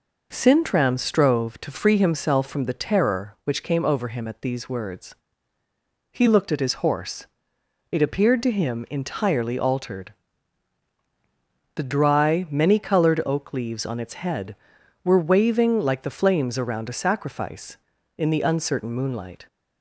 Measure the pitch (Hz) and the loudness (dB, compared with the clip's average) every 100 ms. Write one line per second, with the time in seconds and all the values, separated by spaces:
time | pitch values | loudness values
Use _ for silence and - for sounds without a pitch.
0 | _ _ _ - 247 294 320 175 135 127 | _ _ _ 2 4 6 4 2 2 0
1 | - - 139 120 117 - - - 208 208 | -2 2 4 2 -2 -8 -14 0 2 4
2 | 190 156 - 135 135 147 123 127 - 196 | 2 0 0 0 0 -4 -4 -6 -2 2
3 | 127 95 104 _ - 139 - 170 151 139 | 2 0 -6 _ -6 -6 -2 0 0 -2
4 | 117 117 113 - 131 123 - 123 104 92 | -4 -6 -8 -6 -6 -6 -6 -6 -6 -10
5 | - - _ _ _ _ _ _ _ _ | -14 -20 _ _ _ _ _ _ _ _
6 | _ - 240 214 - 147 131 - 165 95 | _ 0 4 4 2 -2 -2 0 -2 -2
7 | - - - _ _ _ _ _ _ 165 | -6 -14 -18 _ _ _ _ _ _ -2
8 | 147 - 214 247 254 202 147 117 - 143 | 0 2 2 2 0 0 -2 -2 -6 -6
9 | 131 - 208 139 117 123 131 131 - 95 | -6 -2 0 0 0 -2 0 -2 -4 -10
10 | 92 - _ _ _ _ _ _ _ _ | -12 -20 _ _ _ _ _ _ _ _
11 | _ _ _ _ _ _ _ - 135 143 | _ _ _ _ _ _ _ -8 -4 2
12 | 147 147 151 165 175 147 165 208 - 190 | 4 4 4 0 -2 0 4 2 4 4
13 | 165 156 131 143 - 131 117 110 - 117 | 4 2 0 -4 -4 -6 -4 -6 -6 -6
14 | 113 - 180 135 98 - _ _ _ _ | -8 -6 -6 -4 -8 -14 _ _ _ _
15 | 180 185 156 190 226 226 233 226 143 131 | 2 2 4 4 4 2 2 2 0 -2
16 | 143 - 190 180 127 117 120 110 113 123 | -4 0 2 2 0 -2 -4 -4 -6 -4
17 | 180 214 135 - 101 85 - - _ _ | -2 -2 -6 -8 -10 -10 -18 -20 _ _
18 | _ - 156 156 160 160 - 135 117 120 | _ -4 -2 0 0 -2 -2 -4 -4 -4
19 | 135 120 92 87 - _ _ _ | -4 -6 -10 -16 -20 _ _ _